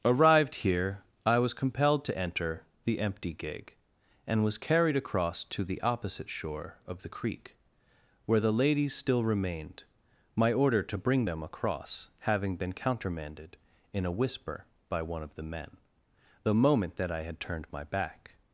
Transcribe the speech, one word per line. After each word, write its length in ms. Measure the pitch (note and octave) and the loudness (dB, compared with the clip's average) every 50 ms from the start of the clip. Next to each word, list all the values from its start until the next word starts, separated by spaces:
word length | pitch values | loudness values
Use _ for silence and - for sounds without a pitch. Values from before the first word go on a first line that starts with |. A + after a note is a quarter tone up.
| - | 4
Arrived 520 | A#2+ B2 C3 D#3+ D#3+ D#3+ D#3 D3+ - - | 4 4 6 8 8 8 6 4 2 -4
here, 480 | - - G2 F2+ F2+ F2+ G2 G2+ G2+ - _ _ _ _ | 0 2 2 2 4 2 0 -2 -6 -12 _ _ _ _
I 100 | A2+ A#2 | 2 4
was 160 | B2 B2 A#2+ - | 4 2 0 0
compelled 500 | - C3+ C3 B2 C3 C#3+ D3 D3 C#3+ - | -2 -2 -2 0 2 2 2 2 2 0
to 120 | - - | -4 -4
enter 480 | - F#2 F2 - - E2+ E2 D#2+ - - _ _ _ _ | -2 -4 -4 -2 -2 -2 -2 -4 -6 -10 _ _ _ _
the 140 | A#2+ A2+ - | -2 -2 0
empty 340 | G#2 G#2 G2 - - F2+ D#2 | -2 -4 -4 -4 -6 -8 -6
gig, 440 | - - D2+ D#2 - - - _ _ _ _ _ _ _ _ _ _ _ | -6 -8 -8 -8 -10 -14 -18 _ _ _ _ _ _ _ _ _ _ _
and 180 | - A2+ A2 A2 | -2 0 2 2
was 140 | G#2+ G#2 | 2 0
carried 380 | - - - D#3 E3 E3+ D#3+ C#3 | -4 -2 2 2 4 4 2 2
across 480 | C#3 - - - F#2+ F2 E2+ F2 - - | -2 -2 0 0 0 0 0 -2 -6 -10
to 200 | _ - - G2 | _ -6 -6 -4
the 160 | F2 F#2 - | -4 -4 -2
opposite 480 | - A#2 A#2+ A2+ - F#2 - - - - | -2 -2 -2 -2 -6 -8 -8 -8 -10 -10
shore 500 | - - - D#2 D2+ D2+ D#2 - - _ _ | -10 -8 -6 -6 -6 -6 -8 -12 -14 _ _
of 160 | - F#2 F2+ - | -12 -12 -10 -10
the 60 | |
creek, 500 | - - - - A2+ F#2 - _ - _ _ _ _ _ _ _ _ _ _ _ _ _ _ _ | -12 -10 -6 -6 -6 -6 -6 _ -20 _ _ _ _ _ _ _ _ _ _ _ _ _ _ _
where 160 | - A2+ A2 | 2 2 4
the 140 | G#2 A2 G#2+ | 4 2 2
ladies 420 | A2+ C3 D3 D3+ C#3+ D3 C#3 - | 4 2 2 2 2 0 -2 -2
still 300 | - - - B2+ B2 A2+ | -2 0 2 2 2 2
remained; 580 | A2+ G#2+ G2+ F#2+ F2+ E2+ D#2+ D#2 D#2 - - - _ _ _ _ _ _ _ _ _ _ | 2 2 2 0 -2 -4 -6 -8 -12 -14 -18 -20 _ _ _ _ _ _ _ _ _ _
my 160 | A2 A2+ A#2 A2+ | 2 4 4 4
order 280 | A#2+ C#3 C#3 A#2+ G#2 | 4 4 4 4 2
to 160 | F#2 - - | 2 0 -6
bring 280 | F#2 - B2 C3+ C3 | -2 0 2 2 2
them 200 | A#2+ F#2 E2 D#2+ | 2 0 -2 -4
across 680 | D#2 - - - - G#2+ E2 C2+ - - - - - - _ _ - A#2 | -6 -10 -6 -4 -2 -2 -2 -2 -6 -10 -12 -12 -12 -14 _ _ -2 -2
having 280 | G#2+ G2 G2 G2 F#2 | 0 0 0 -2 -2
been 160 | F2 F#2 F2+ | -2 -4 -6
countermanded 840 | F#2 - - C3 B2+ A2 - F#2+ E2+ D#2+ D2+ D2+ D2+ D2+ D#2 D#2+ - _ _ _ _ _ _ _ | -6 -4 -2 -2 -2 -2 -4 -4 -4 -4 -6 -10 -12 -14 -16 -18 -20 _ _ _ _ _ _ _
in 140 | - G2+ F2+ | -4 -2 -2
a 60 | F2+ | -2
whisper 560 | F2 G2+ B2+ B2 - - _ - D2+ - - _ _ _ _ | 0 0 -2 -2 -2 -8 _ -10 -10 -10 -12 _ _ _ _
by 140 | _ F2+ E2+ | _ -4 -4
one 220 | E2 D#2+ E2+ D#2+ | -4 -4 -6 -6
of 100 | D#2 D2 | -8 -8
the 100 | _ - | _ -10
men, 360 | D#2+ D#2+ D#2+ D#2+ D2 - - _ _ _ _ _ _ _ _ _ _ _ _ _ | -8 -6 -6 -8 -10 -12 -16 _ _ _ _ _ _ _ _ _ _ _ _ _
the 120 | _ G#2+ G#2 | _ 2 4
moment 420 | A2 B2+ D3 D3+ A#2+ F#2 E2+ - | 6 6 6 6 4 2 -2 -2
that 160 | - F#2 E2+ | -4 -2 -2
I 100 | E2 D#2+ | -2 -4
had 160 | D#2+ E2 E2 - | -4 -6 -8 -10
turned 280 | - - F2+ D#2+ - _ | -6 -6 -6 -6 -6 _
my 140 | - D2 D2 | -10 -10 -8
back. 500 | - - G2 F#2 D#2 - - _ - - _ _ _ | -4 -4 -4 -4 -4 -8 -18 _ -20 -20 _ _ _